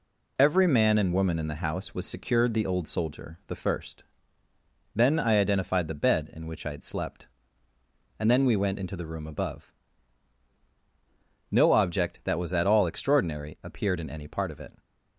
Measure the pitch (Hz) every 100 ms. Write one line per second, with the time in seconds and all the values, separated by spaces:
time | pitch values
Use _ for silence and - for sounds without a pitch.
0 | _ _ _ - 147 175 185 123 110 107
1 | 95 90 95 82 78 76 82 82 - 92
2 | - 95 - 120 120 110 87 92 82 -
3 | 80 73 82 82 - 87 104 82 - -
4 | _ _ _ _ _ _ _ _ _ 107
5 | 127 156 113 107 98 98 92 92 80 78
6 | 127 90 76 - 80 80 80 73 - 95
7 | 80 _ - _ _ _ _ _ _ _
8 | _ _ 110 127 135 104 98 98 92 87
9 | 80 80 78 76 90 67 - _ _ _
10 | _ _ _ _ _ _ _ _ _ _
11 | _ _ _ _ _ 104 165 123 92 87
12 | 87 - - 85 87 87 90 107 90 -
13 | - 143 87 76 73 82 90 - 101 90
14 | 78 76 73 - 95 73 67 - _ _
15 | _